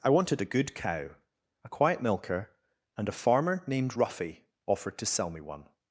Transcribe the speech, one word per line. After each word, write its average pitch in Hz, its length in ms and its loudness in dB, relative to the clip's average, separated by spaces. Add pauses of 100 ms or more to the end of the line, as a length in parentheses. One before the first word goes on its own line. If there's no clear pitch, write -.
I 127 60 4
wanted 151 320 4
a 101 40 0
good 127 300 0
cow, 80 360 -4 (520)
a - 60 -20
quiet - 340 2
milker, 98 500 0 (440)
and 104 120 -2
a 101 40 -2
farmer 165 540 2
named 131 280 -2
Ruffy 101 480 -2 (260)
offered 98 320 -2
to 107 80 -6
sell 90 240 -2
me 82 100 -12
one. 73 280 -14 (220)